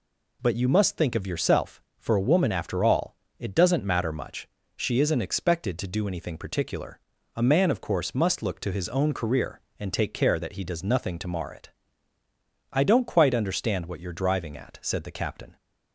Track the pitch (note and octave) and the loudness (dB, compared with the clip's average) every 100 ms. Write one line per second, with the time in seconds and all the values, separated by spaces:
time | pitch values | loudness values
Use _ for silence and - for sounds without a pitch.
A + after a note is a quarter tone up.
0 | _ _ _ _ B2 A2 B2 E3+ G#3+ - | _ _ _ _ 0 2 4 4 2 2
1 | C#3+ A2+ F#2+ E2 - C3+ C2+ - _ _ | 0 0 -2 -2 2 2 2 -12 _ _
2 | - G#2 G2 F3+ C3+ F2+ - F#2 A2 F2+ | 0 0 4 2 2 0 -2 0 4 2
3 | - _ _ _ A#2 B2 F3 E3 G2 F2+ | 0 _ _ _ -2 4 4 4 2 0
4 | F2 D#2 A1 - - _ _ - - B2 | 0 -4 -8 -12 -16 _ _ -10 -2 0
5 | D3 D3 G2 - - E3+ G2+ E2 F#2 G2+ | 2 0 -2 -2 0 0 -2 -6 -4 -4
6 | G#2 F2+ - D#2+ - - C3+ D#2+ A1+ - | -2 -4 -6 -8 -6 -4 -4 -6 -8 -14
7 | _ _ _ - A#2+ D#3+ F#3 A#2 - F#2+ | _ _ _ -2 2 4 2 -2 -2 -2
8 | E2 B2+ F3 - G#2 - G#2 F#2+ F2 C3+ | -2 0 0 0 -4 -4 -4 -4 -2 0
9 | D3+ - A2 B2+ F#2 - _ _ G2+ - | 0 0 0 0 -2 -6 _ _ -6 -2
10 | G#2+ - B2+ E2+ E2 F#2+ F2+ E2+ F#2+ B2 | -2 2 0 2 -2 -6 -6 -4 0 0
11 | G2+ F2 F2+ E2+ C#2+ - - _ _ _ | -2 -6 -4 -4 -6 -10 -20 _ _ _
12 | _ _ _ _ _ _ _ C3+ C#3+ B3 | _ _ _ _ _ _ _ 0 4 4
13 | B3+ - C#3+ A#2 G2+ - A#2 F#2+ E2+ D#2+ | 4 4 4 4 -2 -2 -2 -2 -4 -6
14 | F2+ E2 F#2 F#2+ E2 D2 - - - F2 | -8 0 2 2 -2 -10 -14 -12 -6 -4
15 | D#2+ - D#2 - A#1+ - _ _ _ | -6 -6 -6 -6 -18 -20 _ _ _